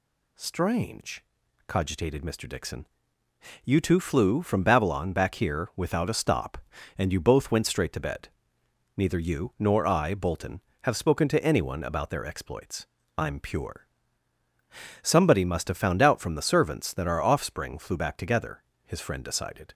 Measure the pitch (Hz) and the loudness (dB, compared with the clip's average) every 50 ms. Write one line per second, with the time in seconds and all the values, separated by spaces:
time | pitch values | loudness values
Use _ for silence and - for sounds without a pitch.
0 | _ _ _ _ _ _ _ _ - - - - 170 202 247 220 139 - - - | _ _ _ _ _ _ _ _ -12 -8 -2 -2 0 0 0 -2 -2 -4 -8 -14
1 | - - - - _ _ _ _ _ _ _ _ _ - - 92 78 76 - - | -14 -14 -16 -16 _ _ _ _ _ _ _ _ _ -2 -2 -2 -2 -2 -4 -6
2 | 85 80 69 73 69 78 - - - 62 67 64 - - - 60 - _ _ _ | -6 -6 -4 -6 -6 -8 -8 -8 -12 -12 -12 -10 -10 -10 -10 -10 -12 _ _ _
3 | _ _ _ _ _ _ _ _ - - - - _ - 131 165 - - 170 185 | _ _ _ _ _ _ _ _ -20 -20 -20 -12 _ 2 2 2 4 4 2 2
4 | - - - 135 104 92 110 156 175 - - 98 87 107 117 127 107 87 73 69 | 2 2 4 4 4 4 4 0 -2 0 0 2 4 6 6 6 4 2 0 -2
5 | 82 95 90 95 95 92 - - 117 80 73 76 87 - _ - 90 - - 85 | -4 -2 0 0 0 0 0 -2 -4 -2 -2 -4 -6 -8 _ -6 -6 -4 -2 -2
6 | 87 87 - - - - 85 60 - - - - - _ - - - - _ - | -2 -2 -4 -2 0 0 0 0 -2 -8 -12 -16 -18 _ -20 -20 -20 -16 _ -2
7 | 98 95 92 92 76 117 131 139 - - 120 113 110 - - - 87 78 - - | 0 0 0 4 6 6 6 6 4 4 0 2 2 0 -2 -2 -2 -2 -4 -6
8 | 65 65 - - - - _ _ _ _ _ _ _ _ _ _ _ _ _ - | -6 -6 -6 -8 -12 -18 _ _ _ _ _ _ _ _ _ _ _ _ _ 0
9 | 98 87 - 87 82 87 80 71 92 123 _ _ 107 104 101 110 78 92 95 78 | 0 0 0 0 0 0 -2 -2 -4 -8 _ _ 2 4 4 4 4 2 2 2
10 | 76 80 101 95 95 90 80 - - - - - _ _ _ _ - - 110 - | 0 -2 -4 -2 -2 -2 -2 -2 -6 -12 -12 -14 _ _ _ _ -4 -4 -4 0
11 | - 160 147 - 160 135 156 151 - 151 156 113 78 65 65 78 69 64 78 78 | 2 0 2 2 2 0 0 0 2 2 2 2 2 0 -6 -6 -6 -6 -4 -6
12 | 71 - - 73 - 76 - - - - 62 53 - _ - - - _ _ _ | -4 -4 -6 -8 -8 -8 -10 -12 -14 -12 -14 -14 -12 _ -14 -14 -14 _ _ _
13 | _ _ _ - 78 76 71 69 - - - 80 64 - - - _ _ _ _ | _ _ _ -6 -4 -4 -6 -8 -10 -6 -6 -6 -6 -8 -12 -16 _ _ _ _
14 | _ _ _ _ _ _ _ _ _ _ _ _ _ _ - - - - - - | _ _ _ _ _ _ _ _ _ _ _ _ _ _ -20 -20 -18 -18 -20 -8
15 | - - - 165 190 165 127 98 92 87 87 82 - - 92 - - 98 87 92 | -4 4 6 6 8 8 6 6 4 2 0 -2 -2 -4 -2 0 2 2 4 6
16 | 135 147 123 - - 92 80 73 - - - 175 131 82 67 57 - - - - | 6 6 6 4 -2 -6 -4 -4 -2 2 2 2 2 2 -2 -8 -8 -8 -6 -4
17 | 90 85 85 - - 110 139 143 - - _ - 76 64 67 - - - 95 73 | -2 -2 0 2 2 2 2 2 0 -8 _ -8 -8 -8 -8 -12 -6 -6 -4 -2
18 | 78 73 - - 98 87 117 113 - - - _ _ _ _ _ _ _ - - | -2 -6 -6 -8 -4 -2 -2 -2 -2 -6 -14 _ _ _ _ _ _ _ -10 -10
19 | - - 76 67 65 - - - - - - - - - - | -8 -8 -8 -8 -8 -6 -6 -6 -6 -6 -10 -14 -18 -20 -18